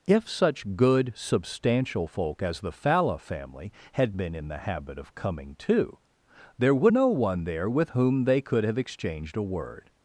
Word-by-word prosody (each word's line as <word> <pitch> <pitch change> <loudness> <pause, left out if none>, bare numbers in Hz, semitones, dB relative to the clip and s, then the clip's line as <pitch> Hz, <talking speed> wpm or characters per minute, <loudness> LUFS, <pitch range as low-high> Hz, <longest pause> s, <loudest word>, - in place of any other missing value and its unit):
If 215 +4 +5
such 135 - 0
good, 130 +1 +4
substantial 120 -9 -1
folk 75 0 -5
as - - -3
the - - -7
Falla - - +2
family 70 +9 -11 0.2
had 125 -8 +1
been 90 -4 -5
in 75 -2 -9
the 75 -1 -8
habit 70 -2 -7
of - - -16
coming, 70 -7 -7
too, - - 0 0.6
there 135 +3 +5
would 220 - +6
no 260 +2 +5
one 95 - +1
there 90 +4 -3
with 160 +6 +1
whom 130 +1 +2
they 130 +2 +4
could 115 -5 0
have 110 +3 -1
exchanged 80 -10 -6
a 110 - -1
word. 95 -3 -8
110 Hz, 180 wpm, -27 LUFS, 80-130 Hz, 0.6 s, would